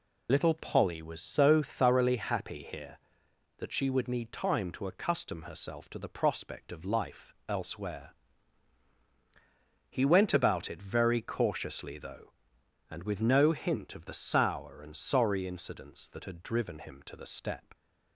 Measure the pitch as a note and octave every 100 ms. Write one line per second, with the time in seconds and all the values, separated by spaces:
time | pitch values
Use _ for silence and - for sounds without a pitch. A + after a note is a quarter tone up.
0 | _ _ - C#3 E3+ D#3 - C#3 G2 E2
1 | D#2+ E2 - - C#3+ D#3 D3 - B2 B2+
2 | B2 B2 - A2+ - D#2 - D#2+ C#2+ -
3 | _ _ _ _ _ _ A2 - C3+ C3
4 | B2 B2 A#2 - G3+ C#3+ F#2 - G2 -
5 | - E3+ - E2+ E2 D#2+ - D2+ - -
6 | - - D3+ - - A#1+ - E2+ F#2 A2+
7 | D2+ - - _ - G2+ F#2 - F#2+ D2+
8 | C#2+ _ _ _ _ _ _ _ _ _
9 | _ _ _ - _ _ _ _ _ -
10 | C#3 F3 G#3+ D3 A#2 F2+ - E2 G2 A#2+
11 | A#2+ A#2+ - - A#2 - - - D2+ D2
12 | C#2 C2+ - _ _ _ _ _ _ E2+
13 | F#2+ G2+ A2+ C3+ D3+ E3 - B2 - G2+
14 | F2 - - C#3+ A2 D#2 C#2+ C#2 D2+ D#2
15 | - C3+ A2 G2 F#2 F2+ - F2 C#2+ -
16 | - E2 - E2+ - A#2 G#2+ D#2 - C#2
17 | - D#2 D2 - - D2 _ - _ _
18 | _